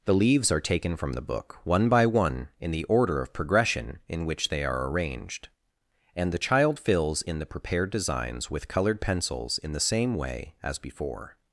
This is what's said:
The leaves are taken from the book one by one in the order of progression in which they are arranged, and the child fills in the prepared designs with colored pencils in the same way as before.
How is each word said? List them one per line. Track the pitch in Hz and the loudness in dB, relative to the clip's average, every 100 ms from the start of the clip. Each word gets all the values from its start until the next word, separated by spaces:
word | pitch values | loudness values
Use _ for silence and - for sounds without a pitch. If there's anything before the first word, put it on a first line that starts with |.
The | - | 4
leaves | 95 113 139 110 | 4 6 4 4
are | 80 | 0
taken | - 87 85 82 | 0 0 0 -2
from | 71 | -4
the | 62 | -4
book | - 64 - - | -4 -6 -6 -10
one | 80 90 117 | 0 4 6
by | 120 117 | 6 6
one | 110 82 64 - _ | 4 2 0 -8 _
in | 85 | -4
the | 80 | -4
order | - 113 117 71 | 2 4 4 0
of | 64 | -4
progression | - 73 104 117 - 58 - - | -6 2 4 4 -2 -6 -12 -8
in | 82 | -4
which | 80 78 - | -4 -2 -2
they | 76 | -2
are | 69 64 65 | -2 -2 0
arranged, | 82 80 62 - - - _ _ _ _ _ _ | -2 -2 -6 -10 -14 -14 _ _ _ _ _ _
and | 87 90 | -2 -2
the | 85 | 0
child | - 131 151 147 | 2 4 4 2
fills | - 90 78 78 | 2 2 2 -2
in | - 80 | -4 -6
the | |
prepared | 76 73 - 90 95 | -6 -10 -4 -2 0
designs | 107 85 65 60 60 - | -2 -2 -2 -4 -6 -6
with | 73 - | -6 -2
colored | - 98 107 | 0 0 0
pencils | - 90 - 64 60 - | -2 -2 -2 -6 -6 -6
in | 78 | -6
the | 76 | -2
same | - 110 123 | 0 0 0
way | 101 65 60 - _ | -2 -4 -6 -10 _
as | - 71 | -8 -6
before. | 67 - 71 55 - _ _ | -10 -6 -6 -6 -14 _ _